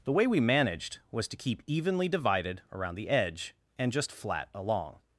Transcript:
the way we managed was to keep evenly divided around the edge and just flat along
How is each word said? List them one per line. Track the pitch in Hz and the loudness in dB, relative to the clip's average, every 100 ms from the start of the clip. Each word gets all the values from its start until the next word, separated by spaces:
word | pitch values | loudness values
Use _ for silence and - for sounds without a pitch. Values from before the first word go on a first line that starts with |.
the | - | 2
way | 156 | 2
we | 247 196 | 4 4
managed | 117 139 120 85 - - _ | 4 4 4 0 -8 -14 _
was | 117 107 | -6 -4
to | - | -4
keep | 135 110 - | -4 -4 -2
evenly | 156 165 185 180 | -2 0 0 0
divided | 180 117 95 87 92 _ | 2 2 2 0 -6 _
around | 95 92 | -6 -6
the | 87 117 | -6 0
edge | 135 90 82 - _ _ - | 2 2 -4 -12 _ _ -2
and | 127 | 0
just | 131 143 | 0 -4
flat | - 107 82 67 | -8 -4 -4 -4
along | 98 98 104 78 - _ | -8 -2 -2 -2 -12 _